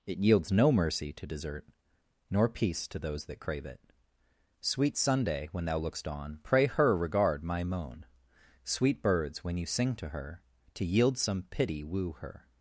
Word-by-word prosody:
It - - -5
yields 105 0 +5
no 115 +11 +7
mercy 80 - +1
to - - -12
desert 75 0 -8 0.6
Nor 105 +5 +4
peace 110 -6 -2
to - - -8
those 75 -1 -6
that - - -12
crave 70 -3 -6
it. - - -14 0.8
Sweet 140 +2 +1
Sunday, 120 - +1
when 85 -1 -5
thou 80 -1 -1
look'st 80 0 -5
on, 75 0 -8
Pray 130 +1 +5
her 150 - +4
regard 85 -3 +1
my 85 +1 -3
moan! 85 -9 -6 0.6
Sweet 135 +2 +1
birds, 85 -9 0
when 90 0 -4
you 85 - -3
sing 125 +6 0
to 80 - -9
her, - - -10 0.3
To - - -3
yield 120 +8 +4
some 100 -7 -1
pity 75 -2 -2
woo 90 +2 -4
her! - - -13
85 Hz, 175 wpm, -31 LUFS, 75-110 Hz, 0.8 s, no